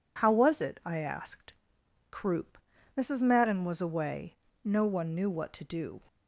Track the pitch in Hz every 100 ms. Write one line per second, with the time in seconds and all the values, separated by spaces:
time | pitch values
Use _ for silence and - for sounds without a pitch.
0 | _ - 220 220 277 311 143 - - 165
1 | 147 139 - - - _ _ _ _ _
2 | _ - 196 170 - - _ _ _ -
3 | 254 269 247 240 226 196 175 165 175 165
4 | 151 139 165 _ _ _ 208 208 214 185
5 | 165 165 202 165 151 - 147 165 127 -
6 | - _